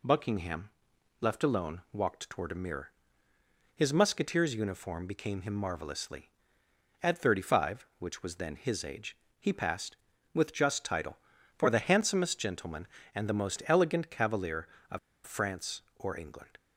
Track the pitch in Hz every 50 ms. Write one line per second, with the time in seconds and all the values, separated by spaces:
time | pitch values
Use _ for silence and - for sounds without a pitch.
0 | - 127 147 151 - 127 110 95 82 85 80 82 98 - _ _ _ _ _ _
1 | _ _ _ _ - 113 107 - - 147 120 98 87 78 80 87 - _ - 104
2 | 98 90 - _ - _ - - 90 80 85 87 90 90 78 69 73 - _ _
3 | _ _ _ _ _ _ _ _ _ _ _ _ _ _ _ - 160 135 143 170
4 | 208 202 - - 180 - - 170 170 151 120 107 107 98 92 - - 95 85 82
5 | 90 92 101 - - 104 101 95 90 110 101 104 101 92 90 80 80 73 71 -
6 | - - 76 67 - _ _ _ _ _ _ _ _ _ _ _ _ _ _ _
7 | - 175 175 - - 131 107 95 87 - 135 98 73 76 101 - - _ _ _
8 | 90 85 - - - 90 82 - 90 80 76 - - 127 110 87 - 71 69 -
9 | - - - _ _ _ _ _ - 202 196 - - 82 82 107 - - - _
10 | _ _ _ _ _ _ _ 160 - - - - 147 139 - - - - 90 80
11 | - 67 - _ _ _ _ _ _ _ _ _ - 123 113 110 - - 185 208
12 | 214 - - 190 180 170 - - - 104 90 - - 87 80 78 87 - - -
13 | - - _ 101 107 104 107 104 101 98 - - - - 160 185 180 156 165 170
14 | 160 - - - 113 110 113 101 92 82 80 80 - - - - _ _ - -
15 | _ _ _ _ - - - - 104 98 92 90 - - - - _ _ _ _
16 | - 98 - - 85 71 69 - - _ _ - _ _ _